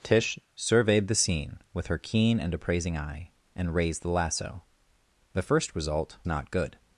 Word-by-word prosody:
Tish 115 0 +3 0.2
surveyed 105 -3 +4
the 115 - 0
scene 80 -8 +2
with - - -5
her - - -1
keen 115 +1 +3
and 85 -2 -3
appraising 85 -1 -2
eye, 75 +3 -9 0.2
and 90 -2 -3
raised 85 -3 0
the 85 - -5
lasso. 85 -2 -1 0.7
The 95 - 0
first 155 - +1
result 80 -1 -3
not - - -3
good. - - -3
90 Hz, 165 wpm, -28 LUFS, 80-110 Hz, 0.7 s, surveyed